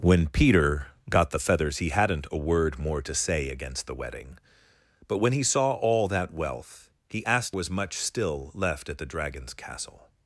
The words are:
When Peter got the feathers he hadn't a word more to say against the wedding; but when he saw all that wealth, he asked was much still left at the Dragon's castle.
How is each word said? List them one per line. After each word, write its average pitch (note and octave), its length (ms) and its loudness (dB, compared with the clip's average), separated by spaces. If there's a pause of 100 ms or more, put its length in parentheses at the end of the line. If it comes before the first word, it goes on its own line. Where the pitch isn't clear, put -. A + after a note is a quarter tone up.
When E2+ 280 6
Peter D2+ 580 4 (240)
got E2+ 180 4
the - 80 -4
feathers D#2 400 0
he E2+ 120 -2
hadn't E2+ 420 0
a E2 60 -4
word D#2+ 420 0
more D2+ 240 -4
to D2+ 100 -10
say D2 360 -2
against C2 360 -10
the B1+ 80 -10
wedding; B1+ 460 -12 (680)
but G2+ 120 0
when A#2+ 120 4
he C3+ 120 0
saw C3+ 300 2
all A2+ 340 2
that F2+ 260 -2
wealth, D2 560 -8 (180)
he A2 180 -6
asked A#2+ 320 0
was F2 180 -4
much F#2+ 280 -4
still D2+ 580 -4
left D#2 340 -2
at C#2+ 100 -8
the D2+ 60 -8
Dragon's C#2 500 -8
castle. - 520 -14 (180)